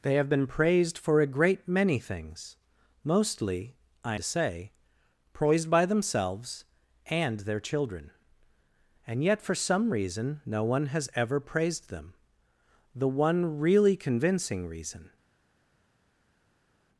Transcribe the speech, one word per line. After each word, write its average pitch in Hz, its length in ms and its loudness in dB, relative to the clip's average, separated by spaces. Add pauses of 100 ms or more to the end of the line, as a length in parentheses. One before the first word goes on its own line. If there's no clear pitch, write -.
They 139 120 2
have 143 140 2
been 139 180 2
praised 165 500 2
for 151 240 2
a 147 60 4
great 160 400 0
many 180 320 2
things, 80 580 -10 (460)
mostly, 123 720 -2 (280)
I 113 120 -2
to 104 80 -6
say, 101 480 -4 (640)
praised 160 360 2
by 170 160 6
themselves 123 800 -2 (440)
and 143 340 -2
their 107 180 -2
children. 101 520 -4 (920)
And 123 200 -2
yet 208 160 2
for 185 140 -2
some 202 380 0
reason 113 540 -2
no 107 180 -2
one 131 240 0
has 139 280 -4
ever 120 260 0
praised 160 480 -4
them 82 240 -12 (840)
the 131 140 0
one 156 500 0
really 196 360 6
convincing 131 720 0
reason. 82 440 -12 (1900)